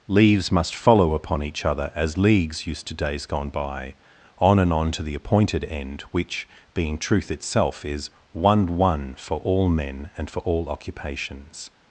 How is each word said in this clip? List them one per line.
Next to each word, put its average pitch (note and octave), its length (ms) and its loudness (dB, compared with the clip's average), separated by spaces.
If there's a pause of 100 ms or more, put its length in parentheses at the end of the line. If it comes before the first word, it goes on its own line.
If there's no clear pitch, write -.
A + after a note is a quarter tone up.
Leaves G#2 440 4
must F2 240 2
follow G2 380 6
upon D2+ 300 -4
each D2+ 200 -8
other D2 320 -2
as D#2+ 220 -2
leagues F#2+ 480 2
used - 220 -10
to - 60 -10
days D2 320 -6
gone C#2+ 240 -4
by, C#2 460 -8 (440)
on G2+ 180 6
and F2 160 4
on D#2+ 180 0
to D#2+ 120 -6
the D2+ 100 -6
appointed F2+ 520 0
end, C#2+ 360 -10 (100)
which, - 380 -4 (240)
being D2+ 240 -2
Truth - 320 0
itself, D#2 560 -2
is D2 240 -8 (220)
One F2+ 460 2
one D2+ 400 0
for - 220 -8
all F#2+ 300 2
men C#2+ 480 -2
and D#2 120 -6
for - 100 -8
all E2 300 -2
occupations. C#2+ 1040 -12 (180)